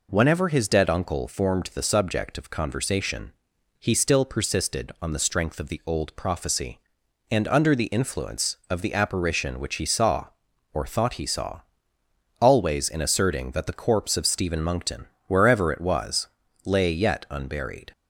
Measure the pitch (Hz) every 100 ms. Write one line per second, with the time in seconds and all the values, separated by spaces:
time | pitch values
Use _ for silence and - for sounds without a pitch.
0 | _ 95 131 170 185 147 107 104 92 85
1 | 87 71 62 - 95 92 85 - - 107
2 | 90 - 50 - - - 76 67 - 98
3 | - 58 53 _ _ _ _ _ - 110
4 | - 139 131 - 101 98 - 71 60 -
5 | 85 73 - 92 80 - 76 78 - 80
6 | 78 - 98 87 - - 64 - _ _
7 | _ _ _ 110 107 139 156 135 113 107
8 | 127 - 53 57 - - _ 90 101 101
9 | 104 95 85 80 71 64 69 - 78 -
10 | 113 73 - _ _ _ _ 76 71 -
11 | 120 - - - - - _ _ _ _
12 | _ _ _ _ 120 135 85 73 - 80
13 | 73 - 95 71 64 78 - - - 107
14 | - - - - 90 80 80 87 - -
15 | - _ _ 95 110 117 82 69 87 76
16 | 53 - - _ _ _ 95 98 90 82
17 | 104 78 - 71 67 73 65 50 - _